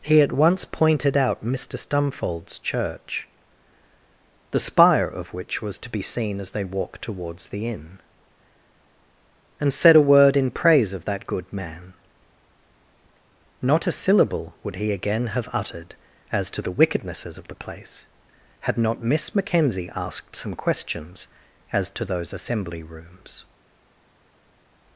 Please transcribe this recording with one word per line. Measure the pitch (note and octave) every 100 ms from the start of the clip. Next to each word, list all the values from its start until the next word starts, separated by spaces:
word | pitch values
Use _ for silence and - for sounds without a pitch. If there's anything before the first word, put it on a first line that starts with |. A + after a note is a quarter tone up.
He | - D#3
at | C#3
once | C3+ D#3+ F3+
pointed | - - D#3+ D3+ C#3+
out | C#3 B2+ -
Mister | A2+ C3 - -
Stumfold's | - C#3+ C#3+ - G2 E2+ F2+ -
church, | - B2+ F#2 D#2+ - - - _ _ _ _ _ _ _ _ _ _ _ _
the | C3+
spire | - - F3 C#3 F2+
of | - F2
which | F2+ - -
was | G#2+ F#2
to | -
be | G#2
seen | - - A2 G2
as | G2
they | G#2+
walked | F#2+ F#2+ F2+ -
towards | - F#2+ E2+ E2+ -
the | G#2 A2+
inn, | F#2+ D#2+ F#2+ _ _ _ _ _ _ _ _ _ _ _ _ _ _ _ _
and | D3
said | - E3+ D#3
a | C#3+
word | C#3 C#3 C#3
in | C3
praise | - E3+ D#3 G2+
of | F#2
that | G#2+ G2+ -
good | G2+ F2+
man. | G2 E2+ E2 F#2 - _ _ _ _ _ _ _ _ _ _ _ _ _ _ _ _
Not | B2+ D#3 -
a |
syllable | - - G3+ A2+ F2+ D#2+ -
would | G#2+ F#2
he | G#2+
again | G2 G2+ A2 A#2+
have | B2 -
uttered | G#2+ G#2 E2+ F2 - _ _ _
as | G#2 F#2+
to | -
the | F#2+
wickednesses | F#2+ D#3+ - G2+ E2+ F2 D#2+
of | -
the | -
place, | - F2+ G2 - - _ _ _ _ _
had | - A#2+
not | A2+ A#2
Miss | A#2 D3+ -
Mackenzie | G3+ F#3 E3+ D3 F#2+ F2 -
asked | F#2 - - -
some | G#2+
questions | F2+ - - - E2 D#2+ F#2 - _ _ _ _
as | G2+ F2+
to | -
those | F#2+ F2+ E2+
assembly | F#2 - A2+ F2+ E2+
rooms. | D#2+ E2 E2+ F2+ - - - _ _ _ _ _ _ _ _ _ _ _ _ _ _